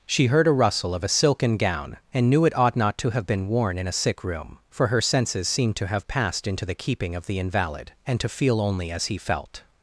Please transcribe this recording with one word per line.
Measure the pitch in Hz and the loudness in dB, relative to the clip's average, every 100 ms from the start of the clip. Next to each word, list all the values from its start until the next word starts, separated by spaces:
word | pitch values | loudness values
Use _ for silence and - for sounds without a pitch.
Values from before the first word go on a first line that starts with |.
She | - - | -4 2
heard | 127 151 160 | 4 4 4
a | |
rustle | 135 110 - 90 | 4 4 2 -4
of | 90 | -4
a | 98 | -2
silken | - 151 127 123 110 | 2 2 4 0 2
gown, | 101 82 69 - _ | 0 0 -8 -14 _
and | 131 120 | 2 4
knew | 147 | 6
it | 165 - | 4 4
ought | 123 120 | 2 4
not | 104 - | 0 0
to | 127 | -2
have | 120 92 | -2 -2
been | 101 95 | -2 0
worn | 117 107 90 | 0 0 -2
in | 92 | -4
a | |
sick | - - 98 | -2 -2 -2
room; | 92 82 76 - _ | -6 -6 -8 -18 _
for | - 123 | -2 2
her | 120 | 2
senses | - 139 117 101 87 | 2 0 0 -4 -2
seemed | - 117 104 | 0 0 -2
to | 95 | -4
have | 104 - | -4 -4
passed | 139 117 - 107 | -4 -2 -4 -6
into | 95 | -6
the | 92 | -6
keeping | 87 - 120 90 | -6 -4 -4 -4
of | 87 - | -6 -4
the | 95 | -4
invalid, | 92 98 85 73 - _ - | 0 0 -2 -6 -14 _ -4
and | 123 | -2
to | 117 | -4
feel | - 135 110 | 0 2 2
only | 104 95 85 | 2 0 -4
as | 85 - | -6 -4
he | 92 | -6
felt. | - 80 - - _ _ | -4 -4 -6 -20 _ _